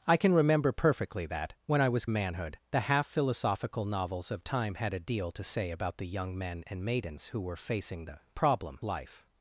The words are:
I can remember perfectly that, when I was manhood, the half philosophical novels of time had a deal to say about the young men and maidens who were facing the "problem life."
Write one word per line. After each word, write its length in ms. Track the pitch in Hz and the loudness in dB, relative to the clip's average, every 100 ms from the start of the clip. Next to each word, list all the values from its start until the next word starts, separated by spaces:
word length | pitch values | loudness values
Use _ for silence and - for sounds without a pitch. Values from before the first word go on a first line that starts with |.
| - | 4
I 100 | 170 | 4
can 160 | 196 | 6
remember 380 | 175 151 156 135 | 6 6 6 4
perfectly 560 | - 160 135 98 - 80 | 4 2 2 -2 -4 -4
that, 260 | 80 80 - - | -4 -6 -10 0
when 120 | 147 | 4
I 80 | 131 | 4
was 180 | 120 117 | 2 0
manhood, 480 | 107 95 87 82 - _ | 0 0 -2 -6 -8 _
the 100 | 135 | 0
half 240 | 110 143 143 | 2 2 2
philosophical 800 | 156 135 120 113 98 117 - 104 | 0 0 2 0 0 -2 -4 -2
novels 460 | 101 92 90 - | -2 -2 -4 -4
of 100 | 85 | -8
time 340 | - 131 107 95 | -2 -2 -2 -2
had 180 | 110 | -4
a 60 | 95 | -4
deal 300 | 82 113 87 | -2 -2 -2
to 100 | - | -4
say 280 | 98 - 90 | -2 0 -2
about 280 | 85 92 - | -2 -4 -4
the 80 | 92 | -6
young 320 | 98 92 92 | -4 -4 -4
men 240 | 90 87 - | -6 -6 -8
and 160 | 95 | -6
maidens 420 | 101 123 90 76 - | -2 -2 -4 -10 -8
who 120 | 113 | -6
were 160 | 90 85 | -6 -8
facing 480 | - 110 - 87 | -4 -4 -2 -6
the 160 | 80 71 _ | -10 -16 _
"problem 460 | - 151 120 78 67 | 0 2 2 -2 -8
life." 440 | 110 85 65 - _ _ | -6 -6 -8 -20 _ _